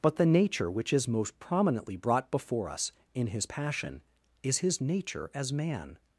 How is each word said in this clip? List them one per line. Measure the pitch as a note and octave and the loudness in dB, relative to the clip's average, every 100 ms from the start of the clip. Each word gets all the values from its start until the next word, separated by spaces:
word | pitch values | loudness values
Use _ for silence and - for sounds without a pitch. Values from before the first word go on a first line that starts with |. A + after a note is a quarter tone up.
But | D#3 D3+ | 4 6
the | |
nature | E3+ E3 G3+ - F2 | 6 6 4 0 -2
which | G2 - | -2 2
is | C#3+ B2+ | 0 2
most | A2 G#2 _ | 0 -2 _
prominently | - F3+ G3 A2+ - | -2 2 2 0 -4
brought | F#2 A#2+ B2 - | -6 2 2 2
before | C#3+ - A#2+ F2+ | -4 -2 -4 -4
us | - - _ _ | -6 -8 _ _
in | B2+ A#2 | -4 -2
His | G#2+ | -2
passion, | - - D3 C#3+ - C#2+ _ _ _ _ | -4 -4 -4 -4 -8 -12 _ _ _ _
is | C3 C3 | -4 0
His | F3+ E3+ | 0 0
nature | C3+ F#3+ F3+ - - | -2 -2 -4 -8 -8
as | C#3+ C3 | -6 -4
man. | C#3+ D#3+ B2 C#2+ D2+ _ | -4 -2 -4 -8 -16 _